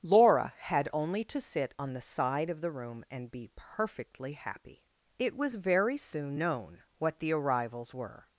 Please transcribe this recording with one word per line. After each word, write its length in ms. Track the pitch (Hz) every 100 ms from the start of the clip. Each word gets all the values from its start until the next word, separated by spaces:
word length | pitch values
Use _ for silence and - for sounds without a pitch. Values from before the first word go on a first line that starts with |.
Laura 480 | 165 202 233 143 117 -
had 320 | - 160 143
only 320 | 156 156 202 226
to 160 | 285
sit 320 | - 160 135 -
on 140 | 139
the 80 | 127
side 480 | - - 131 139 165
of 140 | 156
the 100 | 165
room 320 | 143 120 117 -
and 200 | 131 120
be 200 | 123 113
perfectly 800 | - - - 214 - 113 - 131
happy. 560 | 147 - - - - _ _ _ -
It 180 | 254 -
was 200 | 285 220
very 420 | 185 180 214 285
soon 420 | - 151 143 143
known 460 | 170 131 85 87 _ _
what 200 | 156 -
the 140 | 160
arrivals 640 | 156 143 123 117 120 120
were. 320 | 127 117 120 -